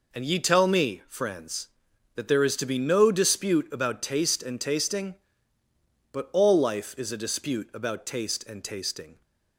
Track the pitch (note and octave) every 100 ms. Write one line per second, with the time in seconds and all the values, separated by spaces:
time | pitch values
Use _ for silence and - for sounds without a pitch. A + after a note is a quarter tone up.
0 | _ B2 C3 F3+ - F3 F#3+ F#3+ C3+ F2+
1 | - - A#2 F#2 D#2+ - - _ _ _
2 | _ - A2 C#3 C#3 - B2+ C3 C3+ F#3
3 | A3 F#3 F#3+ - G3 E3 - B2 B2+ G#2+
4 | - C#3 E3 - B2+ B2 C#3 D3+ - G3+
5 | G3 F3+ _ _ _ _ _ _ _ _
6 | _ C3+ - F3 G#3 F#3 B2+ G#2+ - -
7 | A2+ A2+ A2 - D3 A#2+ G2 A2 A#2 G#2+
8 | - B2+ G#2+ - - G#2 - G2+ F2+ -
9 | D#2+ F2 _ _ _